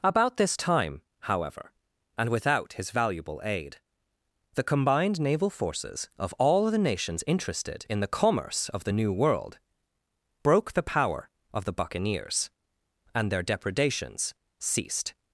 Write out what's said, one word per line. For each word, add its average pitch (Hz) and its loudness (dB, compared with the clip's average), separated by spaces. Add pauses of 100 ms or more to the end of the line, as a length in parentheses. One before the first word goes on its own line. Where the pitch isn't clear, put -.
About 226 2
this 202 2
time, 95 0 (200)
however, 85 -4 (440)
and 113 0
without 117 2
his - -6
valuable 87 -2
aid, 90 -4 (760)
the 135 0
combined 151 2
naval 151 2
forces - -6
of 92 -4
all 190 6
the 220 2
nations 92 0
interested - -2
in 107 0
the 101 0
commerce - 0
of 101 -6
the 101 0
New 107 2
World 113 0 (840)
broke 202 4
the - -2
power 113 -2 (240)
of 98 -4
the 92 -2
buccaneers, 90 -4 (640)
and 107 0
their 92 0
depredations 101 -2 (240)
ceased. - -4 (180)